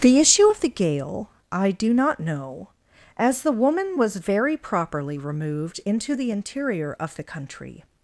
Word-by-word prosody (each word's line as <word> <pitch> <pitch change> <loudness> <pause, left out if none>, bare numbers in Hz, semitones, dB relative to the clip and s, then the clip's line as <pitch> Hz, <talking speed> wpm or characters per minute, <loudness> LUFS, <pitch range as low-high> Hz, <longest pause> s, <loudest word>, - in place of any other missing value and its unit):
The 255 +2 +8
issue 365 +7 +9
of 425 -1 +3
the 335 - +1
gale 155 - -3 0.2
I 195 +2 +1
do 220 +5 0
not 270 +5 +2
know, 145 -5 -8 0.5
as 250 +4 +1
the 305 - +2
woman 305 - 0
was 220 -5 +1
very 205 - 0
properly 155 - -4
removed 150 +3 -6
into 225 +7 -2
the 250 -4 -3
interior 205 - -5
of 160 +1 -7
the 155 - -10
country. 135 - -14
205 Hz, 165 wpm, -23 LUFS, -, 0.5 s, issue